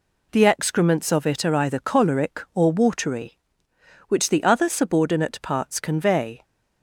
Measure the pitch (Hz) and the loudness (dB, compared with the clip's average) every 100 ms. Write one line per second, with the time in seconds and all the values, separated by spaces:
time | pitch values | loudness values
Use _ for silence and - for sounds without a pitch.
0 | _ _ _ 220 208 - - - 170 160 | _ _ _ 4 4 2 -2 0 2 2
1 | - 160 151 143 175 151 143 131 - 277 | 0 -2 0 -2 -2 0 -2 -4 0 2
2 | 196 135 139 - - - 165 165 233 - | 2 0 -2 -6 -8 0 2 4 0 0
3 | 156 123 117 _ _ _ _ _ _ - | -6 -6 -10 _ _ _ _ _ _ -20
4 | _ 190 - 233 185 233 339 - 240 160 | _ -2 0 2 2 2 0 -2 0 0
5 | 156 160 160 - - 135 - - - 156 | 0 0 -2 -6 -6 -6 -4 -8 -4 -2
6 | 196 175 113 117 _ _ _ _ | 0 0 -4 -12 _ _ _ _